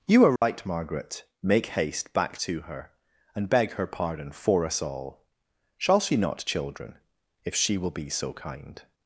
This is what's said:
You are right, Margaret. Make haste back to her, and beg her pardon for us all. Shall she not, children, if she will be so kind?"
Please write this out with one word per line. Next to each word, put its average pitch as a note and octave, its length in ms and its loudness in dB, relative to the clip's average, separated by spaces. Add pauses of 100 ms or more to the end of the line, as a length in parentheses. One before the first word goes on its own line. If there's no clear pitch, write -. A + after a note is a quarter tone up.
You A#3 180 10
are D#3 60 8
right, A#2 340 0
Margaret. E2 600 -6 (180)
Make G#2 320 2
haste - 380 -2
back - 280 -2
to D#2+ 220 -4
her, C#2+ 280 -12 (440)
and G2+ 140 -4
beg A#2+ 240 2
her F#2 140 -2
pardon D#2 440 -6
for F2+ 340 2
us - 180 -4
all. C2+ 420 -8 (520)
Shall G3+ 240 4
she D3+ 160 0
not, F#2 280 0
children, C#2+ 540 -6 (460)
if G#2+ 100 -4
she - 220 0
will F2+ 140 -2
be D2+ 180 -6
so C#2 240 -6
kind?" C#2 500 -14 (240)